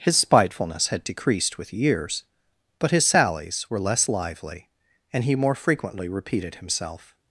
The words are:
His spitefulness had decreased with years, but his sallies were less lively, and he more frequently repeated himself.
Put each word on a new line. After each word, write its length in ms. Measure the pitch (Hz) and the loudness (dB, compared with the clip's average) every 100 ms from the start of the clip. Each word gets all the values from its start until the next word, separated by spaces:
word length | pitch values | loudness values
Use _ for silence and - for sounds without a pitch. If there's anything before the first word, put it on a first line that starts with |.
His 160 | - - | 2 2
spitefulness 680 | - 123 95 - 87 80 - | 6 6 6 -2 -6 -2 -2
had 160 | 95 | -2
decreased 560 | - 92 - 98 - - | -6 -4 0 0 -2 -6
with 120 | 85 | -10
years, 520 | 104 147 92 76 - _ _ _ _ _ _ | -2 0 0 -2 -8 _ _ _ _ _ _
but 100 | 156 | 0
his 160 | 175 | 4
sallies 640 | - 180 113 80 80 - - | 4 4 4 0 -8 -10 -6
were 100 | 107 | -2
less 300 | 95 113 - | 0 0 2
lively, 640 | 104 85 80 78 85 _ _ _ _ _ | 0 -4 -8 -12 -12 _ _ _ _ _
and 120 | 131 | -2
he 100 | 123 | 0
more 180 | 135 135 | 2 0
frequently 560 | 135 - 151 - 98 90 | 0 0 0 -2 -6 -6
repeated 460 | 95 - 107 85 | -6 -2 -4 -4
himself. 600 | - 90 - 82 82 - _ _ | -12 -6 -4 -4 -10 -18 _ _